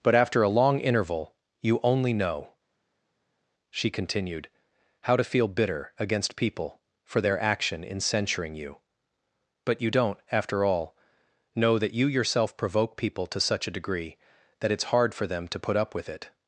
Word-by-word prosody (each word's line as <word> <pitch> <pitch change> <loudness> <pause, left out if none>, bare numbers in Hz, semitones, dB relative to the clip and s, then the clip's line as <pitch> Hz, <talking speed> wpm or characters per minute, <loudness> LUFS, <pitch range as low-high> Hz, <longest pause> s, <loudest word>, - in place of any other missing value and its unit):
But 115 - +6
after 120 0 +5
a 105 - +5
long 130 +6 +5
interval, 100 - 0 0.3
"You 115 +1 +2
only 125 0 +3
know," 105 -5 -2 1.2
she - - -1
continued, 85 -6 -4 0.5
"how 125 +1 +4
to 125 - +2
feel 120 -4 +2
bitter 95 - -2
against - - -1
people - - -4 0.2
for - - 0
their 100 -2 +1
action 105 -6 +1
in 95 +2 -8
censuring 95 -6 0
you: 70 -2 -11 0.9
but 120 0 0
you 115 - +1
don't, 110 -3 +2
after 100 -2 +1
all, 90 -5 0 0.6
know 115 0 +4
that 110 0 -1
you 130 +4 +3
yourself 120 -5 +1
provoke 110 +1 0
people 105 -5 -3
to - - -6
such - - +2
a - - -8
degree, 85 -5 -5 0.4
that 110 -1 +1
it's 105 - -1
hard 120 -1 +4
for 105 - -3
them 85 -2 -5
to - - -6
put 105 - -1
up 110 +1 0
with - - -7
it! - - -11
110 Hz, 170 wpm, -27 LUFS, 95-120 Hz, 1.2 s, But